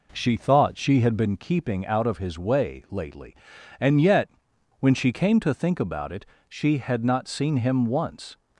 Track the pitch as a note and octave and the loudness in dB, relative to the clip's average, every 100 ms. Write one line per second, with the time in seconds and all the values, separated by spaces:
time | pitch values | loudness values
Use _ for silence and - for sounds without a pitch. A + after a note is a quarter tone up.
0 | _ - B2 A2+ - C#3+ A2 - - C#3 | _ -4 -2 0 4 4 4 0 2 4
1 | A#2+ G#2+ G#2 G2 - F3 C3 F#2 F#2+ A2 | 4 2 -2 -2 -2 -2 -2 -4 -2 -2
2 | A#2 F#2 F#2 E2 F2+ C#3 F#2+ C2 _ F#2+ | -2 -4 -8 -6 -2 -2 -2 -8 _ -8
3 | D#2 C#2 B1+ _ - - - - C3 D3 | -8 -12 -20 _ -20 -20 -20 -2 2 4
4 | E3+ F#3 - _ _ _ _ _ C3+ B2+ | 4 2 0 _ _ _ _ _ 2 4
5 | C3 - F#3+ A3+ E3 B2+ E3 F3+ F#2+ D#2 | 0 0 2 2 0 -2 -2 -2 -4 -4
6 | D2 F#2 - _ _ - D3+ D3 - A#2+ | -8 -10 -12 _ _ -4 -2 0 -2 -2
7 | A#2+ B2+ - - C#3+ C#3 A#2+ C3 A#2 C3+ | 0 -2 -4 -4 -2 0 2 2 0 0
8 | E3 - - - _ | -4 -8 -20 -20 _